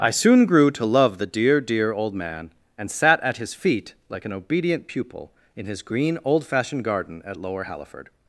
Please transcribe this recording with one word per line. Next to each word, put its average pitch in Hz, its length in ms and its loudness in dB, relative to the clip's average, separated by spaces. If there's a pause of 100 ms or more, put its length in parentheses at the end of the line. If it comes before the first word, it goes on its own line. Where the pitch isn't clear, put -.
I 113 60 2
soon 240 380 6
grew 151 240 6
to 120 140 -6
love 110 340 2
the 101 80 -4
dear 127 340 2
dear 110 320 0
old 104 220 -4
man, 82 380 -6 (220)
and 101 140 -10
sat 156 320 2
at 127 160 -2
his 117 160 -10
feet, 120 400 -2 (160)
like 95 160 -12
an 107 80 -8
obedient 156 560 -4
pupil, - 480 -8 (220)
in 104 100 -12
his 101 160 -8
green 151 420 -2
old 147 220 2
fashioned 131 400 -2
garden 92 400 -4
at 95 140 -10
Lower 95 260 -6
Halliford. 71 460 -12 (200)